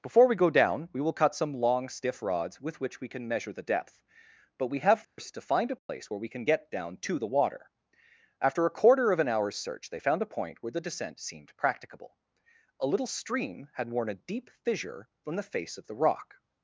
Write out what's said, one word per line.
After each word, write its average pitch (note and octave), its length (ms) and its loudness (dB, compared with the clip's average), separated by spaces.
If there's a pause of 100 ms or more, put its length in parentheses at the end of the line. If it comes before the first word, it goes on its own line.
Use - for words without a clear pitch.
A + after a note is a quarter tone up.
Before A#3+ 260 8
we A#3+ 80 2
go F3 140 4
down, C3 440 4
we B2+ 80 -2
will D3+ 120 0
cut D3+ 220 2
some D3+ 180 -2
long B2+ 340 2
stiff - 360 -6
rods F2+ 360 -2
with D3+ 220 -8
which C3 180 -6
we B2+ 80 -10
can B2 200 -10
measure G#2+ 260 -4
the F#2+ 80 -10
depth. - 400 -2 (560)
But C3 100 -2
we C3+ 120 -4
have G3+ 200 4
first - 380 -18
to G2+ 60 -10
find G#3+ 320 0
a - 20 -4
place - 340 -12
where G#2 120 -6
we A2+ 100 -6
can A#2+ 160 -10
get D3+ 260 0
down F2+ 280 -6
to E3+ 200 -4
the A2+ 100 -4
water." A#2+ 440 -2 (680)
After E3 240 2
a E3 60 0
quarter A#3+ 420 4
of D#3+ 80 2
an C#3 80 2
hour's G#2+ 260 0
search, - 360 -10
they E2 100 -8
found D#3 200 0
a - 40 -2
point - 360 -8
where A#2 120 -8
the E3 80 -4
descent A2+ 400 -10
seemed D2+ 340 -14
practicable. - 600 -4 (640)
A C3+ 60 0
little G#3 200 0
stream C#3+ 680 -6
had A#2 140 -4
worn A#2 200 -2
a G2+ 60 -4
deep G#3 340 -10
fissure F#2+ 580 -6 (160)
from D#3 140 -6
the G3+ 60 -4
face - 340 -6
of F#2+ 100 -18
the G#2+ 80 -12
rock. - 460 -2 (220)